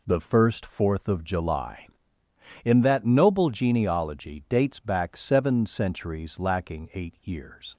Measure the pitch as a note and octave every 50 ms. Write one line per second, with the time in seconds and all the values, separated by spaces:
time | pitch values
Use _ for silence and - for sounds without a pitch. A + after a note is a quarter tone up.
0 | _ - F#2+ E2 - _ - A2+ A2+ A#2 A2+ - - - _ - G#2+ G2 G2+ G2
1 | _ - G2+ E2+ D#2+ D#2 F#2 E2+ E2 E2 D#2 C#2+ A#1+ A1+ G#1+ - - - _ _
2 | _ _ _ _ _ _ _ _ _ - - - _ A#2+ A#2+ B2 A#2+ C3+ C3+ B2+
3 | G2+ A#2 A#2+ C3+ E3+ G#3 G3 F#3+ F3+ D#3 A2 - B2+ A#2+ A#2+ A#2 G#2+ F#2 E2+ F2
4 | E2 D2+ D2+ C#2+ - E2 D2 D2+ - _ A#2+ B2 C#3 C3 - - _ G#2+ G2 F2+
5 | F2 - - - - - C#3 C3+ C3 C#3 B2+ A#2+ A2 - - - G#2+ F#2 F2 -
6 | - F2 D#2+ D#2 E2 D#2+ - - F2+ F#2 F#2 F#2 E2+ - E2+ D#2 D#2+ D#2 - G2
7 | F2+ E2 _ _ _ G2+ F2+ D2+ B1 - - - - - -